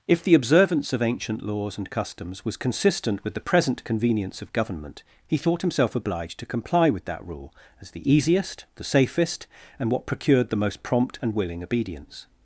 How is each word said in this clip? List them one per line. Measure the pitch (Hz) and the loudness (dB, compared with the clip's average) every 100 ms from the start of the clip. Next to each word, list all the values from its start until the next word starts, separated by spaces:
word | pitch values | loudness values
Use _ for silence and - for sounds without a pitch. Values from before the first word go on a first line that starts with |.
| - | 2
If | 170 | 2
the | - | 6
observance | 160 117 160 190 160 - | 6 8 6 6 2 0
of | 120 | 0
ancient | 117 123 - 110 | 0 0 -4 -4
laws | 104 104 104 101 | -2 -4 -4 -6
and | 98 | -6
customs | - 104 - 87 92 | -4 -6 -8 -10 -6
was | 113 - | -6 -4
consistent | 131 - 202 175 120 101 | -4 2 0 2 -2 -2
with | 110 | -4
the | - - | -6 2
present | 180 135 120 | 2 2 -4
convenience | - 110 117 110 95 - | -2 0 2 0 -2 -8
of | - | -6
government, | 117 110 82 73 - _ _ _ | -4 -2 -6 -10 -14 _ _ _
he | 160 | -2
thought | 170 170 | 0 0
himself | 185 - 120 | -2 2 0
obliged | 123 104 85 85 - | 0 -4 -6 -6 -12
to | - | -8
comply | 117 - 175 165 | -8 0 2 2
with | 98 | 2
that | - 82 | -6 -10
rule, | 87 76 71 _ - _ | -10 -12 -14 _ -20 _
as | 95 | -16
the | - 139 | -6 2
easiest, | 151 143 180 - - - | 2 4 0 -2 -14 -20
the | - | -14
safest, | - 143 127 - 165 - - - - - | 0 2 2 0 -2 -4 -16 -20 -20 -6
and | 117 | -2
what | 123 - | -2 -4
procured | - - 131 117 | -4 4 4 4
the | 107 | 0
most | 104 - | -2 -4
prompt | - 123 127 - | -2 0 0 -2
and | 120 | -4
willing | 107 90 85 | -2 -4 -6
obedience. | 90 120 104 80 - - - _ | -4 -4 -2 -8 -14 -20 -20 _